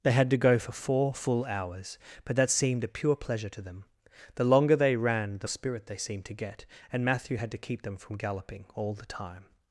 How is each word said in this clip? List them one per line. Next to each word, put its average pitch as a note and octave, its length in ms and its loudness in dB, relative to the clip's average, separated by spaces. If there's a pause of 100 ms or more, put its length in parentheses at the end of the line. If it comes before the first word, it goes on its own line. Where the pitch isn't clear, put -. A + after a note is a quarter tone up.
They C3 100 4
had B2+ 180 4
to C3+ 60 4
go B2 200 6
for A2+ 140 -4
four C3+ 420 0
full B2 320 0
hours, F#2+ 540 -6 (260)
but B2 100 -4
that B2+ 140 4
seemed B2+ 340 2
a A#2 40 -4
pure D3 280 0
pleasure A2 340 -6
to - 120 -12
them; F#2 240 -14 (480)
the B2+ 100 -2
longer C#3 320 8
they C#3 200 4
ran, A2+ 420 0
the F#2+ 100 -8
spirit A#2+ 400 -8
they G2+ 120 -10
seemed G2 260 -8
to G#2+ 160 -12
get, G#2 240 -10 (260)
and B2 140 -2
Matthew B2+ 320 -2
had A#2 160 -6
to A#2 100 -10
keep - 220 -6
them G2 140 -8
from - 200 -12
galloping G2 480 -8 (100)
all G#2+ 200 -4
the G2+ 100 -16
time. F#2 400 -14 (260)